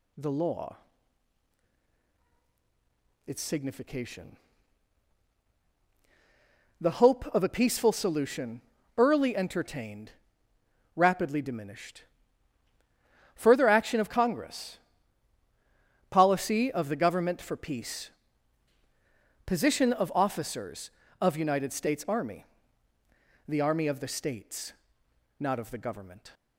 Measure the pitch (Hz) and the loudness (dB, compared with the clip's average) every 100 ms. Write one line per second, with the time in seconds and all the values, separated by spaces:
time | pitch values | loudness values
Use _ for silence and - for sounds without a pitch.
0 | _ - 143 139 170 113 - - _ _ | _ -8 -4 -2 -2 -4 -8 -14 _ _
1 | _ _ _ _ _ _ _ _ _ _ | _ _ _ _ _ _ _ _ _ _
2 | _ _ _ _ _ _ _ _ _ _ | _ _ _ _ _ _ _ _ _ _
3 | _ _ - 139 - 160 135 - - 135 | _ _ -12 -10 -6 -4 -6 -10 -10 -8
4 | 120 - 95 101 _ _ _ _ _ _ | -8 -12 -18 -20 _ _ _ _ _ _
5 | _ _ _ _ _ _ _ _ _ _ | _ _ _ _ _ _ _ _ _ _
6 | _ _ _ _ _ _ _ _ 165 - | _ _ _ _ _ _ _ _ -2 6
7 | 240 254 - 208 180 - 240 - 226 202 | 6 6 0 0 0 2 0 4 2 2
8 | 196 151 139 - 120 117 _ _ _ - | -2 -2 -2 -6 -8 -10 _ _ _ 2
9 | 254 302 269 214 185 180 156 151 110 104 | 4 4 2 0 -2 -4 -6 -8 -10 -12
10 | 110 - _ _ _ _ _ _ _ - | -18 -20 _ _ _ _ _ _ _ 2
11 | 175 180 165 147 135 117 101 98 - - | 4 4 -2 -2 -4 -8 -10 -16 -18 -20
12 | - _ _ _ _ _ _ _ _ _ | -20 _ _ _ _ _ _ _ _ _
13 | _ _ _ - 220 262 254 214 - 226 | _ _ _ 2 6 8 8 4 4 -2
14 | 208 240 240 143 78 - - - _ _ | 0 2 0 -2 -10 -14 -16 -18 _ _
15 | _ _ _ _ _ _ _ _ _ _ | _ _ _ _ _ _ _ _ _ _
16 | _ 196 190 185 - 214 262 185 143 147 | _ 6 6 6 0 0 0 -2 -4 2
17 | 170 180 175 175 - 151 - 127 104 - | 2 2 -2 -4 -8 -10 -6 -8 -8 -12
18 | - _ _ _ _ _ _ _ _ _ | -14 _ _ _ _ _ _ _ _ _
19 | _ _ _ _ - 180 294 - 254 240 | _ _ _ _ -6 0 2 4 2 2
20 | 185 185 196 180 147 123 95 - - _ | 0 2 0 0 -8 -8 -10 -14 -16 _
21 | _ _ 185 151 156 139 135 - 160 147 | _ _ 0 0 -2 -2 -2 -4 -4 -4
22 | - 226 135 85 _ _ _ _ _ _ | -2 -4 -4 -10 _ _ _ _ _ _
23 | _ _ _ _ - 147 147 160 151 135 | _ _ _ _ -4 0 0 0 -2 -4
24 | 135 - 156 113 - - - - _ _ | -6 -6 -6 -8 -12 -12 -12 -16 _ _
25 | _ _ _ _ 143 123 110 117 120 104 | _ _ _ _ -4 -4 -6 -8 -8 -10
26 | 95 92 - _ _ | -16 -20 -20 _ _